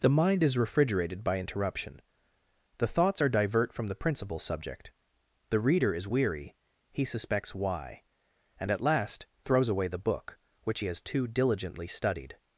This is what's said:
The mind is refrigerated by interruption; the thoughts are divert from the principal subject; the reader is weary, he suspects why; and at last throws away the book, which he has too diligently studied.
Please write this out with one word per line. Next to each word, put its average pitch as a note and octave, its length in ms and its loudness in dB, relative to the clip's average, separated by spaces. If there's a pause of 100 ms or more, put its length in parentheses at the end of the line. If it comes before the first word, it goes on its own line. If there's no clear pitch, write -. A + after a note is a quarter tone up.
The - 80 6
mind F3 320 4
is C3+ 160 2
refrigerated G#2+ 640 0
by F#2+ 140 2
interruption; F#2 640 -4 (800)
the A#2+ 80 2
thoughts F3+ 340 2
are C#3+ 80 4
divert A2+ 460 2
from A2 140 -4
the F#2+ 80 -4
principal G2 440 -4
subject; - 520 -8 (580)
the A2 100 2
reader B2+ 340 2
is F2+ 140 -4
weary, G2 500 -2 (360)
he C3+ 120 -4
suspects - 520 -2
why; F2 480 -4 (560)
and G2+ 120 -2
at G2+ 100 0
last B2+ 440 -2 (180)
throws B2+ 260 4
away F#2+ 180 0
the F2 100 -4
book, - 420 -2 (260)
which A2 160 -2
he G2+ 80 -2
has F2 140 -4
too C3 280 -2
diligently G#2+ 580 0
studied. F2 520 -4 (200)